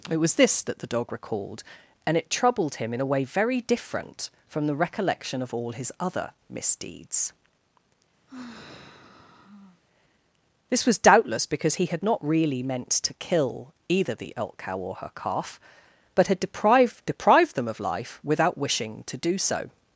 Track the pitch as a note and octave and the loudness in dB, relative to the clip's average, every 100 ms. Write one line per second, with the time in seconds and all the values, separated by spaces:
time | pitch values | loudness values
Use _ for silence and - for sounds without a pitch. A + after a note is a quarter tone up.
0 | - D#3+ E3 - B3+ - - - B2+ A#2+ | -2 0 2 4 4 4 -6 -8 -2 -2
1 | A#2+ A#2 - G#2+ G2 G#2+ - - - _ | -2 -8 -6 -6 -6 -12 -16 -20 -20 _
2 | - D#3+ - - B3 B3 D#3 - A2+ A#2+ | 0 0 0 2 2 2 -2 -2 -4 -2
3 | C3+ C#3 C3 F#3+ A3+ B3+ - A#3+ - G#2+ | 0 0 0 0 0 0 0 -2 -2 -8
4 | - - - _ _ D#3 D3+ C#3+ F3 - | -8 -12 -14 _ _ -2 -2 0 -2 0
5 | F3+ - - C3 B2+ A#2 A#2+ A2+ - - | -2 -2 -6 -6 -6 -6 -6 -8 -10 -6
6 | F3+ - - _ _ - - - G2 D#2+ | -4 -4 -8 _ _ -8 -6 -6 -10 -14
7 | D#2 - - _ _ _ _ _ _ _ | -8 -4 -4 _ _ _ _ _ _ _
8 | _ _ _ B3+ A#3+ G#3+ - - - - | _ _ _ -16 -16 -16 -18 -20 -20 -20
9 | - - - - G3 G3+ G3 F3 _ _ | -20 -20 -20 -20 -20 -20 -20 _ _ _
10 | _ _ _ _ _ _ _ B3 - - | _ _ _ _ _ _ _ 0 2 6
11 | G3+ G#3 A3 A3 - D3+ D#3+ - F3 E3 | 8 8 6 -4 -2 0 0 0 -2 0
12 | G3 A#3 D3 D#3+ D#3+ B2+ C3 B2 - - | 0 0 2 2 2 0 -4 -6 -2 -2
13 | - - - F3 C3 A#2+ A#2+ _ - F#3 | -2 -8 0 2 2 -2 -14 _ 0 0
14 | F3 A2 - - G#2+ - - F#2+ F#2 - | 0 -4 -8 -6 -8 -6 -8 -6 -6 -8
15 | - - G2 G#2 - - - - _ _ | -10 -8 -4 -4 -4 -14 -20 -20 _ _
16 | _ - F#3 F#3+ F#3+ - G#3+ B3+ A#3+ - | _ 2 2 2 -2 0 6 6 6 0
17 | - - - C#4 F4 - A#2 G#2+ G2 F2+ | -8 0 6 6 6 0 -4 -4 -4 -4
18 | A#2 - C#3+ D3+ D#3+ - C#3 - A2 A2 | -6 -10 -2 2 2 2 -2 -2 -4 -8
19 | - B2+ E3 F#3+ - G2 - _ _ | -10 -4 -2 0 0 -2 -6 _ _